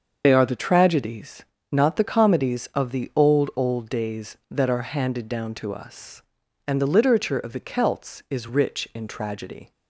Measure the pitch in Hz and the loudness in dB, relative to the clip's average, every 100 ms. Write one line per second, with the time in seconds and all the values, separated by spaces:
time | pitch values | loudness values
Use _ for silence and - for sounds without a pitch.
0 | _ _ 135 131 127 127 - 180 180 139 | _ _ 4 4 4 0 2 4 4 2
1 | 113 113 - - - _ _ 139 147 - | -4 -10 -14 -20 -20 _ _ 2 2 2
2 | 208 226 214 170 131 123 - 139 127 127 | -2 4 4 4 0 -4 -4 -4 -2 -4
3 | 117 - 147 147 143 - 127 123 113 120 | -4 2 4 4 0 -2 -2 -2 -4 -4
4 | 113 110 107 - _ 139 127 123 120 147 | -4 -6 -10 -18 _ -2 0 0 -4 -4
5 | 131 123 110 117 113 110 107 - 113 - | -2 -4 -6 -6 -6 -6 -8 -8 -12 -20
6 | - - _ _ _ _ - 139 139 180 | -20 -20 _ _ _ _ -4 -2 2 4
7 | 262 226 - 131 120 123 - - 180 95 | 4 2 0 -6 -6 -10 -8 -2 0 -2
8 | - - _ 131 113 131 139 - - 127 | -10 -20 _ -8 -2 0 0 -4 -10 -10
9 | 107 - 107 104 92 - - _ | -12 -8 -8 -8 -10 -14 -16 _